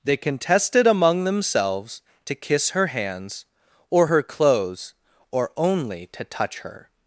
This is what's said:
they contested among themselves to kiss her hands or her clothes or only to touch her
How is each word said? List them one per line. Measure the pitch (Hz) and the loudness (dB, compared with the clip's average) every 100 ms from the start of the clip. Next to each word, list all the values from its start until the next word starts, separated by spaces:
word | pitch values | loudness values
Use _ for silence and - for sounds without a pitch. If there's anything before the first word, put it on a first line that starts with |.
they | - 143 | 0 -2
contested | 151 139 - 190 - 247 233 | -2 -4 2 2 4 4 4
among | 202 165 180 | 6 4 2
themselves | 185 202 196 - 98 95 110 - _ _ | -2 -2 -2 -2 -2 -4 -8 -18 _ _
to | - | -12
kiss | 143 - 147 - | -12 -2 0 0
her | 185 185 | -2 -2
hands | 123 101 92 98 - _ _ _ _ _ | -2 -6 -8 -12 -14 _ _ _ _ _
or | 175 160 | 2 4
her | 160 | 2
clothes | - - 147 120 92 92 - _ _ _ _ | 0 2 4 4 0 -8 -16 _ _ _ _
or | 127 123 - | -4 -4 -2
only | 175 190 123 87 90 | 0 0 -4 -8 -12
to | - | -14
touch | 117 - 104 - | -12 -4 -6 -6
her | - - - _ | -14 -16 -20 _